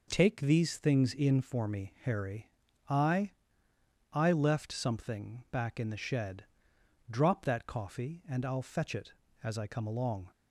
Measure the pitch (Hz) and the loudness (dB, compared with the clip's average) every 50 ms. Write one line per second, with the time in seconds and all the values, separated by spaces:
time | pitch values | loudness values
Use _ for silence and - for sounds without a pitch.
0 | _ _ - - 131 220 - - 143 139 156 170 170 147 - - - 156 143 135 | _ _ 4 6 6 6 4 0 2 4 4 4 4 2 -2 0 2 4 6 6
1 | 131 123 - 139 147 139 135 131 117 - - 120 110 104 104 101 98 92 _ _ | 4 4 2 0 2 4 4 2 2 0 -4 -4 -2 -2 -4 -6 -6 -10 _ _
2 | - 131 113 104 98 98 101 113 - _ _ _ _ _ _ _ _ - 139 143 | -4 -2 -2 -2 -4 -6 -8 -10 -12 _ _ _ _ _ _ _ _ -2 0 2
3 | 143 156 170 190 208 202 _ _ _ _ _ _ _ _ _ _ _ _ _ _ | 2 2 2 0 -2 -4 _ _ _ _ _ _ _ _ _ _ _ _ _ _
4 | _ _ - 147 156 175 180 156 143 147 156 151 - - - - - 131 117 104 | _ _ -2 2 4 4 4 4 4 4 2 2 -2 -10 -10 -4 -2 -2 -2 -2
5 | - - 113 101 104 104 110 123 - _ - 131 117 113 _ - 117 110 107 104 | -4 -8 -8 -6 -8 -10 -12 -14 -12 _ -4 -4 -4 -4 _ -4 -4 -4 -4 -6
6 | - - 139 123 107 95 95 98 - _ _ _ _ _ _ _ _ _ _ _ | -4 -4 -2 -2 -4 -6 -10 -12 -16 _ _ _ _ _ _ _ _ _ _ _
7 | _ - 107 117 151 170 196 - - 147 120 117 - - - 120 101 92 - - | _ -8 0 2 4 4 2 2 0 -2 -2 -2 -4 -6 -8 -6 -6 -6 -6 -6
8 | 120 143 170 175 _ 175 131 127 127 131 131 131 127 - - 175 147 - - 107 | -6 -6 -8 -12 _ -6 -4 -4 -2 -2 -4 -4 -4 -4 -4 -4 -4 -2 -6 -8
9 | - - - _ _ _ _ _ - 113 107 113 107 104 - 120 110 107 110 120 | -8 -10 -20 _ _ _ _ _ -8 -6 -4 -4 -6 -6 -6 -6 -6 -4 -4 -4
10 | 127 123 110 95 90 87 _ _ _ _ | -2 -2 -4 -6 -8 -14 _ _ _ _